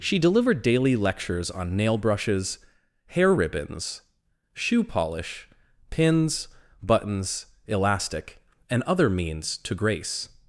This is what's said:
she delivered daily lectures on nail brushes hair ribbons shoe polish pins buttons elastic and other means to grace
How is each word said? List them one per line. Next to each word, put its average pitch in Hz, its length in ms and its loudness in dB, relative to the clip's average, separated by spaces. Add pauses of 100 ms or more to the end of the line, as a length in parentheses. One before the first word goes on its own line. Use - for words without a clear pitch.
she - 160 0
delivered 185 460 4
daily 127 320 4
lectures 95 560 -2
on 90 260 -4
nail 110 220 2
brushes 101 580 0 (480)
hair 185 300 2
ribbons 80 640 -4 (540)
shoe - 280 0
polish - 680 -4 (400)
pins 160 580 2 (340)
buttons 98 680 0 (200)
elastic 98 760 -2 (280)
and 120 140 0
other 170 260 2
means 82 480 -4
to - 180 -6
grace 98 540 -4 (180)